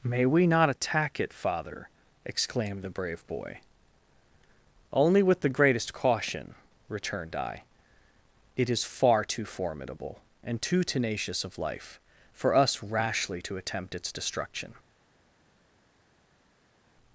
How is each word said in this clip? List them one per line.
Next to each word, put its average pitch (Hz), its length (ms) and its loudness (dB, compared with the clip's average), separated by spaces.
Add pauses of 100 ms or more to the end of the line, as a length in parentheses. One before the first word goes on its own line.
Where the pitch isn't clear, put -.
"May 123 220 2
we 165 220 6
not 165 220 6
attack 151 500 0
it, - 140 -2
father?" - 560 -4 (360)
exclaimed 101 560 -2
the 95 80 -6
brave 87 380 -6
boy. 50 320 -8 (1300)
"Only 180 320 6
with 185 180 4
the 147 80 2
greatest 131 440 4
caution," 101 640 -2 (340)
returned 87 460 -6
I; 62 280 -6 (920)
"it 123 140 2
is 117 140 0
far 113 400 4
too - 220 -6
formidable, 76 760 -8 (220)
and 117 180 -6
too 180 220 2
tenacious 113 600 -2
of 95 140 -10
life, - 420 -8 (360)
for 107 200 0
us 135 260 4
rashly 107 600 -2
to 95 160 -6
attempt 92 360 -6
its - 180 -8
destruction. - 600 -8 (2500)